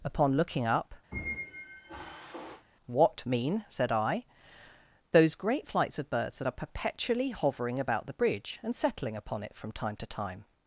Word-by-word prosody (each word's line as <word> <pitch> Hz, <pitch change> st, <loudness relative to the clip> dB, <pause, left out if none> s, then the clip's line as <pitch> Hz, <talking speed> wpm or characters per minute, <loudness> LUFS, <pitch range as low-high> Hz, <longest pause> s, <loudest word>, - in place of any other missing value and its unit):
Upon 145 Hz, -1 st, +3 dB
looking 155 Hz, -5 st, +1 dB
up, 115 Hz, -, +1 dB, 1.9 s
'What 130 Hz, +1 st, +4 dB
mean,' 140 Hz, -, 0 dB
said 125 Hz, -2 st, 0 dB
I, 115 Hz, -, +1 dB, 0.9 s
'those 160 Hz, -2 st, +8 dB
great 225 Hz, -, -1 dB
flights -, -, +1 dB
of -, -, -6 dB
birds -, -, -2 dB
that -, -, -3 dB
are -, -, 0 dB
perpetually 255 Hz, +2 st, -2 dB
hovering 130 Hz, -, -1 dB
about 135 Hz, -, 0 dB
the -, -, -12 dB
bridge 240 Hz, -, 0 dB
and 235 Hz, +2 st, -3 dB
settling 225 Hz, -, +2 dB
upon 105 Hz, 0 st, -7 dB
it 105 Hz, -, -11 dB
from 110 Hz, +1 st, -10 dB
time 105 Hz, -1 st, -5 dB
to 115 Hz, -, -8 dB
time? 100 Hz, -1 st, -7 dB
135 Hz, 150 wpm, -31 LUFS, -, 1.9 s, those